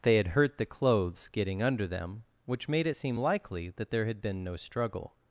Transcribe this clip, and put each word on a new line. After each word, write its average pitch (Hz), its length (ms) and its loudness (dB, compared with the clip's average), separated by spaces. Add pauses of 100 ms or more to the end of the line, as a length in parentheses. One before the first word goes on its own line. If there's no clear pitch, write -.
They 113 140 6
had 101 100 4
hurt 139 300 2
the 113 80 -2
clothes, 98 640 2
getting 95 300 -2
under 117 260 0
them, 90 360 -6 (220)
which 127 240 -6
made 156 180 0
it 151 80 -2
seem 123 260 -2
likely 117 540 -4
that - 200 -8
there 113 140 0
had 107 160 -4
been 95 220 -4
no 90 140 -6
struggle. - 580 -6 (160)